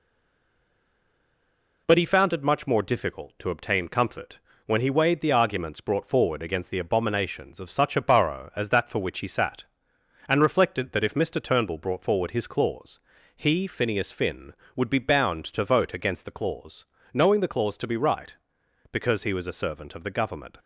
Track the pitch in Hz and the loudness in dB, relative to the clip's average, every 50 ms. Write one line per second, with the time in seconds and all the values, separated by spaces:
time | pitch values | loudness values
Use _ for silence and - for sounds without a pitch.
0 | _ _ _ _ _ _ _ _ _ _ _ _ _ _ _ _ _ _ _ _ | _ _ _ _ _ _ _ _ _ _ _ _ _ _ _ _ _ _ _ _
1 | _ _ _ _ _ _ _ _ _ _ _ _ _ _ _ _ _ - 165 170 | _ _ _ _ _ _ _ _ _ _ _ _ _ _ _ _ _ 2 4 4
2 | 175 - - 190 196 180 175 156 139 143 147 - - 143 120 107 98 - 123 - | 4 4 4 4 4 4 0 0 2 2 0 2 2 2 2 2 2 0 -2 -2
3 | - 92 - - 73 - _ _ - 95 85 78 - - 101 95 87 85 - 120 | -2 -6 -6 -6 -14 -14 _ _ -4 -4 -4 -4 -2 -2 0 0 0 -2 0 0
4 | 120 113 - - - _ - - _ _ _ _ _ - 110 110 123 135 131 151 | 0 0 -2 -10 -14 _ -18 -20 _ _ _ _ _ -2 0 0 0 2 2 2
5 | 156 170 175 156 - 151 135 120 117 110 101 92 85 80 78 - _ - 101 98 | 2 2 2 0 0 2 4 4 4 2 0 -4 -6 -6 -8 -8 _ -2 -2 -2
6 | - - - 131 110 87 78 73 85 82 95 92 87 - - 92 85 - 113 113 | 0 2 4 4 4 4 0 -4 -4 -4 -4 -4 -4 -4 -4 -4 -2 0 0 0
7 | 113 110 104 101 98 87 - - 69 67 - - 95 87 - - 143 - - 143 | 0 0 0 -2 -2 -4 -6 -12 -14 -18 -14 -14 -12 -6 0 0 0 2 0 -2
8 | - - 127 117 92 78 69 65 67 - _ 101 104 104 - 120 - - - 110 | 2 4 4 6 4 2 -2 -8 -12 -10 _ -6 -2 2 2 2 2 0 -4 -4
9 | 92 92 - - - 95 - - 104 - - - - _ _ _ _ _ _ _ | -4 -2 -6 -6 -8 -6 -2 -2 -2 -2 -4 -12 -20 _ _ _ _ _ _ _
10 | _ _ _ _ - - 135 143 151 147 - 185 190 - _ 131 127 131 - 107 | _ _ _ _ -4 0 2 4 4 4 4 4 2 2 _ -6 -6 -2 -2 0
11 | 107 107 - 139 160 - - - - - 127 123 113 90 82 80 - 95 92 87 | 0 0 0 0 -2 0 -2 -6 -2 2 2 2 2 0 -6 -6 -4 -4 -4 -4
12 | - - 107 95 87 85 - 120 - - - 147 135 95 64 - - - - _ | -2 0 0 0 0 -2 -2 -4 -6 -2 0 0 0 0 0 -6 -14 -20 -20 _
13 | _ _ _ _ _ _ _ _ - 147 156 180 190 185 - - 123 113 107 98 | _ _ _ _ _ _ _ _ 0 0 0 0 -2 -6 -2 -2 -2 0 0 -2
14 | 92 - - - 131 90 67 65 67 71 - _ _ - _ 127 127 113 135 131 | -2 -4 -2 -2 -2 -2 -2 -6 -16 -20 -20 _ _ -12 _ -2 -2 0 0 -2
15 | 113 - 143 143 131 98 82 80 78 - - - 104 - 127 120 - - - 90 | 2 2 2 4 4 2 0 -4 -8 -6 -4 -4 0 2 2 2 2 0 -6 -4
16 | - 101 90 - - - _ - 113 95 76 62 - - - - - _ _ _ | -4 -4 -4 -4 -8 -16 _ -4 -4 -4 -4 -6 -12 -18 -18 -20 -20 _ _ _
17 | _ _ - 123 156 190 208 208 190 - - 127 107 104 98 - - 110 117 113 | _ _ 2 2 4 4 4 2 0 0 0 0 0 0 -2 -4 -4 -4 -2 0
18 | 135 151 110 - - - - _ _ _ _ _ _ _ _ _ _ _ - 110 | 0 0 0 -2 -6 -18 -20 _ _ _ _ _ _ _ _ _ _ _ -8 -2
19 | - 120 113 101 - 107 98 92 87 87 82 - - 85 76 80 80 76 - 87 | 0 0 0 0 0 -2 -2 -2 -4 -6 -6 -4 -4 -4 -4 -6 -12 -14 -14 -10
20 | 85 101 98 120 110 - 98 76 64 62 - - _ | -10 -6 -2 -2 -2 -2 -4 -12 -12 -16 -20 -20 _